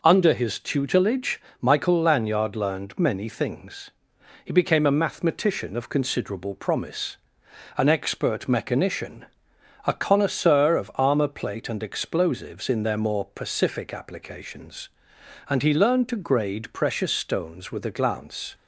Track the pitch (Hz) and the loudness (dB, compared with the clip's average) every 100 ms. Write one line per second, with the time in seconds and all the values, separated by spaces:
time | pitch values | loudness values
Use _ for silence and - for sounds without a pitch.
0 | 156 190 170 113 117 - - 143 139 185 | 8 6 6 2 -2 -4 -4 -2 2 2
1 | 190 262 - - - _ 120 151 - 175 | 2 0 -4 -8 -12 _ 2 4 4 2
2 | 165 139 107 107 110 107 101 95 98 - | 4 2 2 0 0 0 -2 -2 -8 0
3 | 160 98 110 - 131 - 95 - - _ | 0 0 -6 -4 -4 -4 -14 -16 -18 _
4 | _ _ - - - 156 - 160 151 143 | _ _ -20 -20 2 2 4 4 4 2
5 | 160 - 170 - 214 - 80 110 - 127 | 0 0 -2 0 -2 -2 -6 -6 -2 -2
6 | 131 - - 95 98 98 - 151 82 - | 0 -4 -4 -6 -6 -6 -2 -2 -2 -8
7 | - - _ _ _ - - - 135 156 | -10 -12 _ _ _ -20 -8 0 2 2
8 | - - 135 107 - 123 - 123 185 - | 0 -2 -2 0 0 0 0 0 0 -2
9 | 87 110 - _ _ _ _ _ - - | -10 -12 -20 _ _ _ _ _ -4 -4
10 | - 202 202 - 175 143 151 160 98 - | 2 4 4 2 4 6 6 2 -2 0
11 | 135 147 147 - 113 107 - 107 104 - | 2 4 0 -2 -6 -6 -6 -6 -6 -8
12 | - 165 180 117 78 85 - 113 107 107 | -4 0 0 0 -8 -8 -2 0 0 0
13 | 107 104 - - 107 - 170 - 92 - | 0 -2 -4 -8 -8 0 0 0 -8 -10
14 | - 85 - 90 - - 82 - - _ | -10 -14 -14 -14 -14 -14 -16 -16 -18 _
15 | _ _ - - - 139 147 147 220 254 | _ _ -20 -20 -2 2 2 4 4 4
16 | 247 226 - 123 101 104 110 - 143 - | 0 -4 0 2 2 -4 -8 -2 -2 0
17 | 175 - - 104 82 87 90 110 107 - | -4 -4 -4 -4 -4 -12 -8 -6 -6 0
18 | 131 64 73 - - - | -2 -2 -10 -14 -14 -16